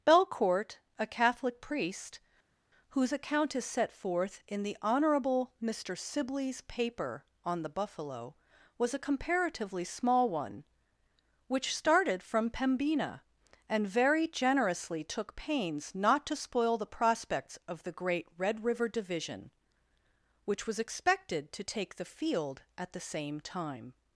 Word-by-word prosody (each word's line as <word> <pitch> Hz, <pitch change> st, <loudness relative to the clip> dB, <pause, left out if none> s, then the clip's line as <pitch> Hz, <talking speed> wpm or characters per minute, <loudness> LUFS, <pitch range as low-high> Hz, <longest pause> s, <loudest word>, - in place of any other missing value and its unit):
Belcourt, 300 Hz, -, +6 dB, 0.2 s
a 220 Hz, -, 0 dB
Catholic 240 Hz, +2 st, +2 dB
priest, 205 Hz, -, -4 dB, 0.7 s
whose 265 Hz, 0 st, +2 dB
account 295 Hz, 0 st, +1 dB
is 250 Hz, -3 st, -2 dB
set 235 Hz, -4 st, 0 dB
forth 185 Hz, 0 st, -2 dB
in 205 Hz, -1 st, -4 dB
the 205 Hz, 0 st, -4 dB
Honorable 260 Hz, +1 st, +3 dB
Mister 220 Hz, -5 st, -3 dB
Sibley's 270 Hz, +4 st, -3 dB
paper 235 Hz, 0 st, -4 dB, 0.2 s
on 175 Hz, -2 st, -2 dB
the 155 Hz, -, -5 dB
buffalo, 150 Hz, -, -6 dB, 0.4 s
was 240 Hz, +2 st, +1 dB
a 280 Hz, -, -4 dB
comparatively 285 Hz, -, 0 dB
small 245 Hz, +5 st, +3 dB
one, -, -, -5 dB, 0.8 s
which 260 Hz, 0 st, +1 dB
started 315 Hz, -, +5 dB
from 225 Hz, +2 st, +1 dB
Pembina, 265 Hz, +5 st, +1 dB, 0.4 s
and 215 Hz, -1 st, +2 dB
very 270 Hz, +10 st, +5 dB
generously 245 Hz, -, +2 dB
took 215 Hz, +7 st, -6 dB
pains 180 Hz, -, -3 dB
not 225 Hz, +9 st, +4 dB
to 305 Hz, -, -1 dB
spoil 230 Hz, -4 st, +1 dB
the 210 Hz, -, -4 dB
prospects 230 Hz, +1 st, 0 dB
of 170 Hz, -2 st, -8 dB
the 180 Hz, -, -7 dB
great 175 Hz, -1 st, -1 dB
Red 215 Hz, +4 st, 0 dB
River 235 Hz, 0 st, +2 dB
division, 185 Hz, -8 st, -5 dB, 0.9 s
which 205 Hz, +2 st, -1 dB
was 225 Hz, 0 st, -2 dB
expected 360 Hz, -, +1 dB
to -, -, -7 dB
take 195 Hz, -2 st, -5 dB
the 180 Hz, -, -7 dB
field 155 Hz, -, -3 dB, 0.2 s
at 180 Hz, 0 st, -8 dB
the 180 Hz, -, -8 dB
same 150 Hz, -4 st, -5 dB
time. 140 Hz, -, -7 dB
225 Hz, 135 wpm, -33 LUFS, 180-265 Hz, 0.9 s, Belcourt